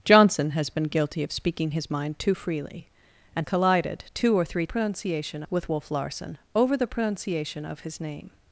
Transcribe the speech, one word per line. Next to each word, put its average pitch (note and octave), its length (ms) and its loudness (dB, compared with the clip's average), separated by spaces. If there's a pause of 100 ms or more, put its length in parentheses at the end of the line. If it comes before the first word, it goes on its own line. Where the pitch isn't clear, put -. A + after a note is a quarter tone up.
Johnson G#3 480 8
has D3 180 -2
been D#3 160 -2
guilty D3+ 380 -2
of - 80 -6
speaking D#3+ 400 -4
his D3+ 200 -6
mind D3 260 -4
too - 160 0
freely, E3 540 -6 (480)
and E3 120 -2
collided F#3 600 2 (100)
two A3+ 240 4
or F3 60 2
three E3 220 -2
pronunciation F3 840 -4
with F3 200 -2
Wolf D#3 200 -4
Larsen C#3+ 480 -6 (180)
over B3+ 220 4
the A#3+ 100 0
pronunciation F#3 800 -4
of D#3 160 -10
his D#3+ 200 -10
name. D3+ 300 -10 (220)